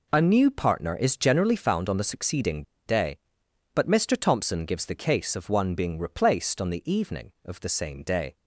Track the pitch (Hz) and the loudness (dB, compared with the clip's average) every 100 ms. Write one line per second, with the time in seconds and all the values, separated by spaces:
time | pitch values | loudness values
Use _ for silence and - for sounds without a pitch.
0 | _ 151 170 226 269 - 123 - 82 85 | _ 4 6 6 4 4 0 0 -2 -2
1 | 131 - 135 143 208 233 - 85 95 98 | -2 2 2 4 2 0 0 0 0 -2
2 | 104 - - 147 92 76 71 _ - 113 | -2 -6 -4 -2 -2 -4 -10 _ -2 0
3 | 80 69 _ _ _ _ _ - 147 214 | 0 -6 _ _ _ _ _ -2 2 0
4 | - 254 - 123 - 87 82 90 - 92 | 2 0 2 0 0 -4 -4 -6 -6 -6
5 | - 123 - 98 90 104 95 87 87 80 | 0 0 -2 -8 0 0 0 -2 -2 -4
6 | 85 - 226 104 - - 90 87 - 202 | -8 2 2 2 -4 -4 -4 -4 -4 -4
7 | 208 69 55 _ - 90 92 - 78 69 | -4 -8 -12 _ -14 -10 -6 -4 -6 -8
8 | 71 90 71 _ | -4 -4 -4 _